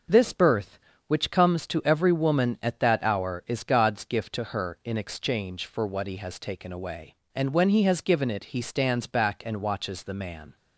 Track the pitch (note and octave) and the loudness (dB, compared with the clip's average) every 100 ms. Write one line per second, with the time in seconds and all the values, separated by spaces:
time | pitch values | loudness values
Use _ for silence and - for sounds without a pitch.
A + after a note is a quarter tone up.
0 | - G#3+ A#3 - F3 A2 - - _ _ | 6 4 4 4 4 4 -2 -18 _ _
1 | _ D3+ - - F3 E3 - E3 C#3+ D#3 | _ -2 0 4 4 4 -2 0 2 4
2 | F3+ E3+ D#3+ D3 B2 A#2 A#2 - B2 A2 | 4 4 4 4 2 0 -4 0 2 2
3 | A2 G2+ F#2 F2 - A#2+ - B2+ A2 G#2 | 2 0 -2 -6 -6 -8 0 2 2 0
4 | - A#2 - - A2 A2 F2+ E2 A2+ A2 | -4 -4 -4 -8 -6 -4 -4 -6 -6 -6
5 | G2 - - A#2 F#2 F#2 - - G#2+ G2 | -6 -8 -4 -2 -4 -10 -10 -6 -4 -4
6 | G2 F#2+ F#2+ - - F#2+ F#2 F2+ F#2 E2 | -6 -8 -8 -10 -10 -10 -10 -8 -8 -10
7 | D2+ _ _ C3 C3+ D#3 F#3+ G#3+ F#3+ F3+ | -14 _ _ -4 0 2 4 4 4 0
8 | - D#3+ C3 G2+ - B2+ A#2+ - C3 A#2+ | 0 0 0 -4 -6 -6 -4 -2 0 0
9 | - A#2+ G#2+ - A#2 G#2 G#2 G2 - F#2 | -2 0 0 -2 -8 -4 -4 -4 -6 -10
10 | - G2 F#2 D#2+ D2 - _ | -8 -8 -8 -10 -16 -20 _